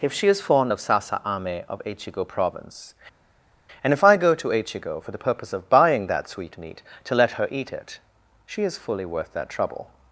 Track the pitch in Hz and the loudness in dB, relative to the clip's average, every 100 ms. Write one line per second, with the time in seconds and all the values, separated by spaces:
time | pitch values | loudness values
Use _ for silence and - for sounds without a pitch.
0 | 139 - 202 196 - 143 127 104 - 107 | -2 2 2 2 4 4 4 -2 0 0
1 | - 101 104 98 92 87 - 101 107 104 | 0 -6 -4 -4 -4 -6 -8 -10 -8 -10
2 | - 90 92 - 90 - - - - _ | -10 -8 -6 -2 -2 -2 -18 -20 -20 _
3 | - _ _ _ _ _ _ - 135 143 | -20 _ _ _ _ _ _ -4 0 6
4 | 202 202 170 160 120 113 104 98 85 80 | 6 8 4 2 0 -2 -2 -8 -8 -8
5 | - 101 131 117 - 95 - 135 165 131 | -8 -4 -4 -4 -6 -10 4 6 6 4
6 | 92 82 - - 85 - 82 - - - | 0 -4 -4 -12 -12 -12 -16 -16 -20 -20
7 | - 120 120 - 104 139 127 - - - | -2 2 2 2 -4 -4 -8 -10 -12 -20
8 | _ _ _ _ - - 202 - - 101 | _ _ _ _ -12 -4 -4 -6 -6 -6
9 | 90 82 80 85 - - 98 - - _ | -4 -6 -6 -8 -8 -4 -4 -4 -16 _
10 | _ | _